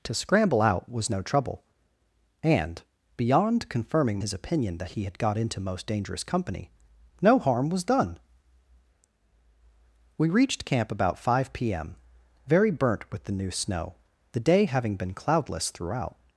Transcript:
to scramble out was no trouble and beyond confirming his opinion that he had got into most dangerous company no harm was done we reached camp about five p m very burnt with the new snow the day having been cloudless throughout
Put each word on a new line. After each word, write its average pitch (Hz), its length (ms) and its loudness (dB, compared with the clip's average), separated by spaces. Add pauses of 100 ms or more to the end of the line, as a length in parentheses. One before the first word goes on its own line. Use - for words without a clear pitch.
to - 100 -6
scramble 180 480 2
out 104 280 2
was 117 220 -4
no 95 100 -2
trouble - 420 -2 (800)
and 82 400 0 (360)
beyond 180 520 2
confirming 117 500 -2
his 101 160 -4
opinion 104 440 -4
that 90 140 -8
he 101 140 -6
had 95 120 -10
got 107 200 0
into 113 240 -4
most 92 240 -8
dangerous 95 380 -6
company - 460 -4 (520)
no 233 180 6
harm 131 300 2
was 180 140 -4
done 107 340 0 (2000)
we 160 100 2
reached 240 380 2
camp 120 260 0
about 98 260 2
five 127 360 0
p 113 200 -2
m 82 220 -8 (520)
very 190 220 4
burnt 131 400 0
with 92 140 -10
the - 80 -6
new 95 180 -2
snow 85 440 -4 (380)
the - 80 -4
day 175 260 4
having 123 320 -2
been 92 160 -6
cloudless 147 560 -2
throughout 90 480 -6 (180)